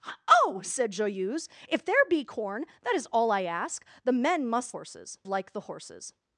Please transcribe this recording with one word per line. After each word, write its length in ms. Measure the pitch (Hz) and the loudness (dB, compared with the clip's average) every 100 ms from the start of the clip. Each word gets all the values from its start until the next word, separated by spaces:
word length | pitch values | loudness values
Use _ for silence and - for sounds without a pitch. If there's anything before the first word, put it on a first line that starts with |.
| - - - | -12 -10 6
"Oh!" 340 | 698 494 190 | 6 6 0
said 280 | 196 - 233 | -6 -2 -2
Joyeuse, 560 | 185 208 190 190 311 - - - | 0 -2 -2 -4 -4 -8 -18 -4
"if 160 | 294 | -2
there 180 | - 494 554 | 2 2 4
be 160 | 320 | 2
corn, 400 | 247 - 208 208 320 - | 0 -6 -6 -6 -8 -8
that 140 | 480 | -2
is 100 | 392 208 | -2 2
all 200 | 233 233 | 2 4
I 120 | 202 | 2
ask; 420 | 180 170 294 - - - | 0 -4 -4 -8 -14 -4
the 80 | 247 | 0
men 360 | 254 277 359 247 | 2 2 2 0
must 280 | 233 - | -2 -2
horses 480 | - 156 - - - 190 | -12 -14 -16 -16 -16 -4
like 280 | 196 190 | -4 -4
the 100 | 214 | -10
horses." 480 | - 156 - 87 - _ _ | -10 -12 -12 -16 -18 _ _